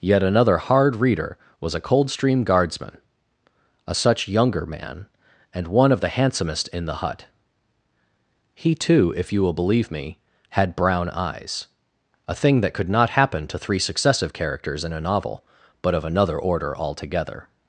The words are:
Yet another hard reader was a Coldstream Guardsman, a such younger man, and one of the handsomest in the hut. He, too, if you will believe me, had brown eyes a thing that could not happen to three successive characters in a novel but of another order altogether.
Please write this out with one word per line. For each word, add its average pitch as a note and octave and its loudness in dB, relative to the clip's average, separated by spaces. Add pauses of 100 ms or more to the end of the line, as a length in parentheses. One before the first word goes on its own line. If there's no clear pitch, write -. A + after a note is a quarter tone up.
Yet G2 4
another G#2 4
hard C3+ 2
reader G#2 0 (220)
was E2 -6
a D#2+ -6
Coldstream C3+ 2
Guardsman, F2+ 0 (880)
a G#2+ -6
such - 0
younger G#2+ 2
man, D#2+ -12 (460)
and F2+ -6
one B2+ 6
of G#2 2
the F2+ 0
handsomest G2+ -2
in F2 -4
the D2+ -6
hut. - -8 (1300)
He, E3 0
too, C#3+ 4
if F2+ -6
you G2+ 2
will F2+ 2
believe F#2 0
me, D2+ -8 (340)
had F#2+ 2
brown F2+ 0
eyes - -8 (600)
a - -4
thing C#3 2
that G2 0
could F2+ -4
not A2+ 2
happen D#2+ 0
to - -8
three F#2+ -2
successive - 0
characters D2+ -6
in E2 -6
a D#2+ -6
novel F2 -4 (380)
but F2 2
of D2+ -2
another E2 0
order D2+ -2
altogether. D2+ -8 (180)